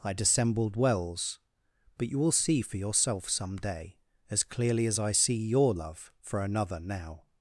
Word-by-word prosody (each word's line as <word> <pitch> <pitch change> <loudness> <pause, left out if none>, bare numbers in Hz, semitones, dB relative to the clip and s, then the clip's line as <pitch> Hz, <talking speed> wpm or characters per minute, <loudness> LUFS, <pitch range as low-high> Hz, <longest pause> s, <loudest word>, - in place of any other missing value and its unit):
I 100 -3 -4
dissembled 110 +2 +2
wells; 95 -9 -1 0.6
but 120 - -4
you 140 - -3
will 160 +3 +3
see 155 -4 +4
for 105 - -8
yourself 100 -2 +1
some 95 0 -2
day, 95 -2 -9 0.3
as 105 0 +3
clearly 120 -2 -1
as 110 -1 +1
I 105 0 -2
see 120 +5 +5
your 120 +3 +2
love 80 -4 -10
for 100 - -5
another 100 -3 -3
now." 85 -4 -10
105 Hz, 170 wpm, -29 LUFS, 95-115 Hz, 0.6 s, see